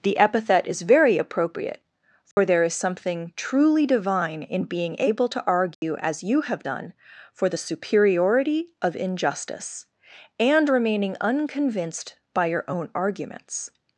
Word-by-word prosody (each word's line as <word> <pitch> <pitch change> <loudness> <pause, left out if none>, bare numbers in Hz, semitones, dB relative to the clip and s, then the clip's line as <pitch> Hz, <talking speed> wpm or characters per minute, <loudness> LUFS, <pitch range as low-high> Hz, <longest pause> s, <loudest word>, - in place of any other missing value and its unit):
The 200 0 +1
epithet 210 -3 +4
is 180 - -4
very 285 - +6
appropriate, 175 - -3 0.4
for 200 -1 +2
there 175 -3 +4
is 165 0 0
something 175 -2 -4
truly 305 +3 +3
divine 190 - 0
in 185 +5 -3
being 170 -2 -4
able 245 +3 +2
to - - -5
argue 170 -4 -1
as 160 +1 -4
you 265 +11 +1
have - - -5
done - - -7 0.4
for 190 - 0
the 170 -2 -4
superiority 215 - +2
of 180 - -1
injustice, 185 -1 -5 0.5
and 295 +6 +4
remaining 215 -7 +1
unconvinced 255 - -2 0.2
by 180 -2 +1
your 170 +1 -2
own 170 -4 -5
arguments. 195 +2 -5
190 Hz, 135 wpm, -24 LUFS, 175-250 Hz, 0.5 s, very